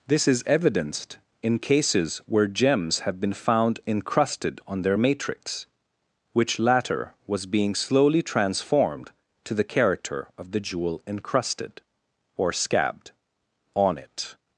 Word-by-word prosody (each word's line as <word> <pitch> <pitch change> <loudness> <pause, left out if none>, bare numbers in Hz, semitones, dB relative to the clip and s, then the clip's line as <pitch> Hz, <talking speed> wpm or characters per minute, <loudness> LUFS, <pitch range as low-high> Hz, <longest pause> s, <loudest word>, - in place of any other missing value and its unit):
This 150 +1 +3
is 125 -3 +4
evidenced 150 - 0 0.2
in 115 0 +1
cases 140 - +2
where 105 -1 +3
gems 100 -5 +2
have 95 -2 -4
been 100 0 -1
found 115 +1 +1
encrusted 105 -3 0
on 95 -1 -5
their 95 +2 +2
matrix, 130 +7 -1 0.7
which 115 -1 +2
latter 125 +2 +2
was 100 -2 -3
being 100 0 0
slowly 145 - +4
transformed 100 -8 0 0.3
to - - -5
the - - +1
character 70 - 0
of 90 +1 -14
the 105 - -2
jewel 85 -4 -4
encrusted, 105 -1 -3 0.6
or - - 0
"scabbed" - - 0 0.6
on 95 -4 +3
it. - - -9
105 Hz, 130 wpm, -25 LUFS, 95-125 Hz, 0.7 s, is